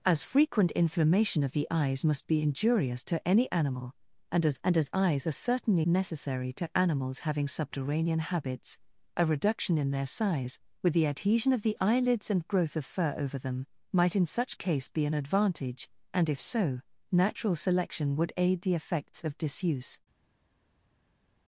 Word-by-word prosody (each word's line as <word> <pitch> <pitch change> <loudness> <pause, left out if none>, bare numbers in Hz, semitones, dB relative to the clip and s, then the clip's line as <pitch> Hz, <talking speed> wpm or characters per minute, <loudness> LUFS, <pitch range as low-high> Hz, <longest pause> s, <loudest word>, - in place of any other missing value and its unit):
As 170 -5 +3
frequent 265 - +3
inflammation 170 +1 +3
of 135 - -2
the 145 - -2
eyes 140 -5 +1
must 150 -3 +1
be 155 -1 +1
injurious 150 - +1
to 165 +3 -3
any 220 +8 +4
animal, 130 -7 -2 0.4
and 175 - +2
as 140 -4 +1
and 180 - +2
as 145 -3 +1
eyes 175 -7 +1
are - - +1
certainly 215 - +2
necessary 150 -8 0
to 170 - -4
animals 140 -8 0
having 150 -2 -2
subterranean 150 +3 -1
habits, 160 -6 -4 0.4
a 175 - +3
reduction 165 +2 +1
in 140 -2 -1
their 135 -1 -2
size, 145 - 0 0.2
with 175 - +3
the 165 -1 +3
adhesion 215 - +2
of 250 -5 0
the 215 -1 0
eyelids 235 +1 +2
and 180 -4 -1
growth 180 -6 0
of 155 - -2
fur 160 +1 -2
over 140 -1 -4
them, 130 0 -5 0.3
might 180 +1 +3
in 185 -3 +3
such 240 - +1
case 155 -8 -1
be 155 -2 -1
an 150 - -1
advantage; 150 -4 -1 0.2
and 180 -4 +1
if 145 -3 -2
so, 170 - +1 0.3
natural 185 +2 +2
selection 170 -4 0
would 165 +2 -1
aid 180 0 +1
the 185 -2 +1
effects 160 -2 -4
of 155 -3 -5
disuse. 150 -3 -1
165 Hz, 165 wpm, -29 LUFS, 140-185 Hz, 0.4 s, any